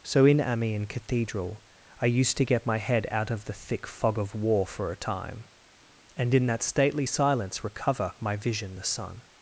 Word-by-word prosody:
So 135 -1 +6
in 145 +1 +8
Amiens 115 -5 -1
Cathedral 110 -4 -4 0.4
I 120 - +4
used 125 +2 +3
to 135 - +4
get 120 -2 +1
my 110 -1 +1
head 115 -1 +1
out 110 -1 -1
of 110 -3 -4
the - - -6
thick - - -6
fog 115 -1 -1
of 100 -2 -3
war 110 -3 +2
for - - -5
a - - -8
time, - - -6 0.7
and 125 0 0
in 130 -1 +5
that 115 -1 0
stately 140 0 +2
silence 135 -6 +1
recover - - -2
my 105 -2 -2
vision 105 -3 -4
the 95 - -12
sun. - - -3
115 Hz, 190 wpm, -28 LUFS, 105-125 Hz, 0.7 s, in